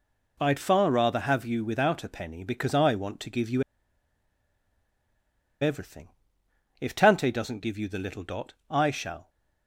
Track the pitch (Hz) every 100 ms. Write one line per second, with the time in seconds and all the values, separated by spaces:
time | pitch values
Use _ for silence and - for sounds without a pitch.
0 | _ _ _ _ 143 139 - 190 196 120
1 | 117 113 107 135 117 117 110 113 147 165
2 | - - 85 82 92 120 127 143 151 104
3 | 98 - - 120 113 127 131 _ _ _
4 | _ _ _ _ _ _ _ _ _ _
5 | _ _ _ _ _ _ 147 143 - -
6 | 85 _ _ _ _ _ _ _ 127 -
7 | 208 190 135 117 110 113 113 101 104 98
8 | 95 104 85 98 - _ _ 147 151 143
9 | - 80 _ _ _ _